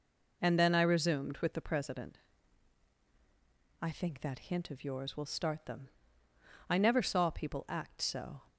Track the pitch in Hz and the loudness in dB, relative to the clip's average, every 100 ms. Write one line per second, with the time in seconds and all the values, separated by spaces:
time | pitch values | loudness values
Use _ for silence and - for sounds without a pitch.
0 | _ _ _ _ 175 170 170 170 170 170 | _ _ _ _ 4 6 6 6 6 4
1 | 160 143 139 143 160 - - 151 139 131 | 4 2 -2 -2 -2 -4 -2 -2 -2 -8
2 | 76 - _ _ _ _ _ _ _ _ | -10 -14 _ _ _ _ _ _ _ _
3 | _ _ _ _ _ _ _ _ 170 156 | _ _ _ _ _ _ _ _ -6 -2
4 | 175 139 147 127 - 175 - 139 139 131 | -4 -4 -6 -8 -4 -6 -4 -8 -6 -6
5 | 135 - 147 - 160 156 - 123 135 _ | -6 -8 -8 -2 -2 -4 -8 -10 -12 _
6 | _ _ _ _ - - - 180 208 240 | _ _ _ _ -20 -20 -2 4 4 4
7 | - 185 175 - 151 143 - 170 - - | 2 2 0 -2 -6 -6 -6 -8 -8 -8
8 | - 131 131 139 - | -6 -6 -8 -12 -16